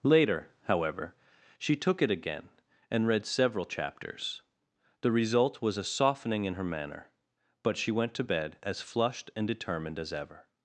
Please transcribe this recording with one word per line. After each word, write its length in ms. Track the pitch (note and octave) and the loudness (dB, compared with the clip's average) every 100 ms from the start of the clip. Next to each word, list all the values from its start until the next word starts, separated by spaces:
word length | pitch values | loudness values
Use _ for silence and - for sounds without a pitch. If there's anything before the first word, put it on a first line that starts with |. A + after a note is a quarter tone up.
Later, 460 | C3+ D#3+ C3 D#2+ - _ | 6 6 6 0 -4 _
however, 520 | - F#2 D#2+ D#2 E2+ _ _ _ _ _ | 0 2 2 -4 -10 _ _ _ _ _
she 180 | - | -2
took 260 | D3 - F3+ | 0 0 2
it 100 | C3 | 2
again 380 | F2+ E2 D2+ - _ _ _ _ | 0 -2 -8 -12 _ _ _ _
and 180 | A2+ A2+ | 0 2
read 180 | A2 | 2
several 400 | G2+ - B2+ G#2+ | 0 2 2 2
chapters. 800 | F2 - C#2+ - G1+ G1+ - - _ _ _ _ _ _ | -6 -4 -6 -6 -14 -8 -10 -10 _ _ _ _ _ _
The 100 | B2 | 0
result 500 | A#2 A2 A#2+ C3+ - | 2 4 4 4 2
was 160 | A2+ G2 | -2 -2
a 60 | |
softening 640 | F#2+ - C3+ C3+ A#2 G#2+ | -6 2 2 2 -2 -2
in 100 | G2 | -2
her 80 | F#2 | -2
manner, 480 | F#2 D#2+ D2 D#2+ - _ _ _ _ _ | -4 -4 -6 -10 -16 _ _ _ _ _
but 140 | A#2 G#2 | -2 0
she 140 | - | -2
went 240 | A2 A#2 | 0 -2
to 80 | - | -4
bed 360 | B2+ E2+ D#2 - | -2 -2 -2 -8
as 200 | G2+ F#2+ | -8 -8
flushed 500 | - A#2 A#2 B2 - | -4 0 0 -2 -12
and 140 | - G#2+ | -4 -4
determined 500 | A2+ - E2+ D#2+ D#2 | -4 -4 -4 -4 -8
as 140 | D#2+ | -6
ever. 360 | D#2 D2 D#2 _ _ | -8 -8 -14 _ _